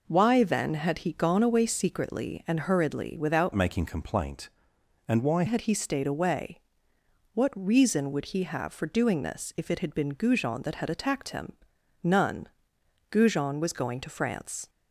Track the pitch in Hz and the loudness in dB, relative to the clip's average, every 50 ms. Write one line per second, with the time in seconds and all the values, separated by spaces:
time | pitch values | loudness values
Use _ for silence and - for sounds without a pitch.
0 | _ - 160 175 208 233 254 254 233 165 151 120 120 147 156 151 151 175 156 - | _ 0 4 4 6 6 6 6 6 4 2 -2 0 -2 -2 -2 0 -2 -2 -2
1 | - 175 - - 175 165 180 202 233 240 233 233 233 226 - - - 175 - - | -4 -6 -2 0 0 2 4 4 4 4 4 2 2 2 0 0 0 -2 0 -2
2 | 143 - - - 120 113 - - - - 165 160 143 175 190 180 160 143 - 123 | -6 -4 -4 -6 -6 -6 -8 -8 -4 -2 -2 -2 0 0 2 2 2 0 -2 -4
3 | - - - - 147 151 160 160 170 185 - 101 92 87 - 92 82 - - 80 | -6 -6 -6 -4 -2 2 2 2 2 2 2 2 2 2 2 -2 -2 -2 -4 -8
4 | - - - 101 76 69 69 - - - _ _ _ _ _ _ _ _ _ _ | -6 -2 -2 -2 -2 -2 -8 -12 -16 -20 _ _ _ _ _ _ _ _ _ _
5 | _ - 113 117 123 143 160 175 175 214 240 226 - - 208 - - - 160 139 | _ 0 0 2 2 2 2 2 2 0 0 -2 0 0 -2 -2 -2 -4 -2 -2
6 | 135 139 143 147 175 180 156 - - - - _ _ _ _ _ _ _ _ _ | -2 -2 -2 0 0 0 0 -2 -6 -10 -14 _ _ _ _ _ _ _ _ _
7 | _ _ _ _ _ _ _ 220 262 277 - 196 190 185 220 262 269 226 - 151 | _ _ _ _ _ _ _ 0 0 0 0 -2 0 4 6 6 6 6 4 0
8 | 139 139 143 143 - - - 190 180 156 156 131 - 78 - - 170 160 - 226 | -2 0 -4 -4 -6 -4 -4 -4 -4 -4 -6 -6 -8 -8 -6 -6 -6 -2 0 2
9 | 240 233 190 147 101 - - - - - - - 160 - 170 - - 151 - 156 | 2 2 2 0 -2 -4 -6 -8 -12 -8 -8 -8 -4 -4 -4 -4 -4 -4 -2 -2
10 | 143 143 143 _ 220 240 254 - - 123 113 127 - 147 160 - - - 170 - | -2 -2 -2 _ 2 2 2 2 2 -2 -4 -4 -6 -6 -6 -4 -4 -4 -4 -4
11 | - 277 277 262 - - - - - - - _ - _ _ _ _ _ _ _ | -2 -4 -4 -4 -6 -10 -8 -8 -8 -10 -16 _ -20 _ _ _ _ _ _ _
12 | - 170 190 196 160 - 110 - - - _ _ _ _ _ _ _ _ _ _ | 0 4 4 4 4 2 -2 -6 -12 -14 _ _ _ _ _ _ _ _ _ _
13 | _ _ - 208 226 226 - 160 143 139 139 147 160 170 - - 135 120 120 135 | _ _ 4 4 4 6 4 2 -2 -2 -2 -4 -4 -4 -2 -4 -4 -4 -4 -8
14 | - 151 - - 156 120 101 - - - - - - _ _ _ _ _ | -10 -12 -6 -6 -4 -4 -4 -8 -10 -12 -12 -12 -12 _ _ _ _ _